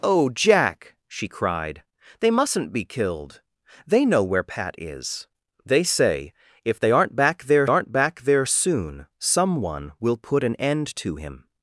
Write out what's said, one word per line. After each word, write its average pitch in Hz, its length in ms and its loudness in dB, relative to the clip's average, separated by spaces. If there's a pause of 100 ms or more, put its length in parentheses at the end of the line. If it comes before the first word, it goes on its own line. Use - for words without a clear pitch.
"Oh, 180 260 2
Jack!" 139 640 2 (120)
she - 200 -10
cried, 80 560 -4 (360)
"they 226 120 4
mustn't 233 420 0
be 110 120 -4
killed! 82 560 -6 (440)
They 233 200 4
know 156 180 4
where 92 200 2
Pat 92 340 -8
is. 71 500 -10 (380)
They 147 180 2
say 85 500 0 (320)
if 113 140 -2
they 110 120 2
aren't 139 240 2
back 143 280 0
there 143 240 4
aren't 131 240 0
back 135 300 -2
there 135 240 2
soon, 82 600 -2 (120)
someone 92 800 -2
will 117 180 0
put 143 260 -2
an 117 120 -2
end 147 420 -4
to 80 200 -6
him!" 71 320 -14 (140)